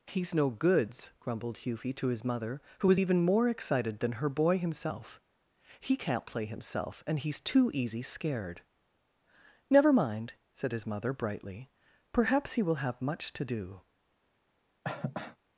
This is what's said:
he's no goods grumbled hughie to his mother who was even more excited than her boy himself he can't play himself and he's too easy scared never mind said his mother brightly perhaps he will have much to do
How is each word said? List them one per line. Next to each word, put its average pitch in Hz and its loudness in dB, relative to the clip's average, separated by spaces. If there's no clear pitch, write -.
he's 180 -4
no 151 4
goods 127 2
grumbled 117 -6
hughie 123 -4
to 131 -2
his 120 -2
mother 123 -4
who 202 4
was 185 6
even 180 4
more 220 4
excited 120 -2
than 120 0
her 127 -2
boy 156 2
himself 156 -6
he - 0
can't 139 -2
play 110 -4
himself 107 -6
and 156 0
he's 151 -4
too 254 4
easy 120 -2
scared 113 -4
never 285 8
mind 117 2
said - -4
his 117 -6
mother 110 -2
brightly 104 -6
perhaps 247 2
he 240 2
will 165 2
have 131 -4
much 139 -4
to 143 -4
do 98 -6